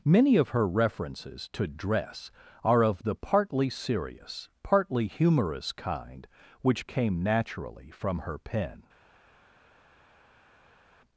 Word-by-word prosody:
Many 235 - +8
of - - +4
her 120 -3 +2
references 90 -8 -2
to - - -3
dress 75 +1 -4 0.3
are 115 +1 +6
of 110 -3 +1
the 110 -2 -1
partly 150 - +1
serious, 65 - -6
partly 155 - +2
humorous 150 - +2
kind 65 +1 -8 0.3
which 130 -3 +1
came 110 -9 -1
naturally 110 +4 -2
from - - -4
her - - -8
pen. - - -6
115 Hz, 105 wpm, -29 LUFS, 95-145 Hz, 0.3 s, Many